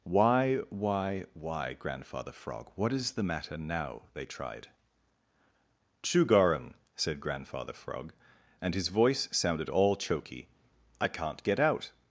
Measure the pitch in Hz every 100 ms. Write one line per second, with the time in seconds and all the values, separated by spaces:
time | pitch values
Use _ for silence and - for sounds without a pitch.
0 | 87 92 110 127 131 131 - 101 104 98
1 | 95 98 90 80 78 80 65 67 73 67
2 | - 67 64 - - 57 60 - 110 135
3 | 123 - 95 78 - 80 78 82 73 57
4 | - - 67 - 64 57 - _ _ _
5 | _ _ _ _ _ _ _ _ _ _
6 | - 175 160 104 90 76 62 - _ -
7 | - 73 73 67 67 65 62 - - -
8 | 78 _ _ _ _ _ 92 92 87 101
9 | 120 135 - - 90 80 78 78 98 98
10 | - 80 - 64 - _ _ _ _ _
11 | - - 78 - - 101 151 123 - _
12 | _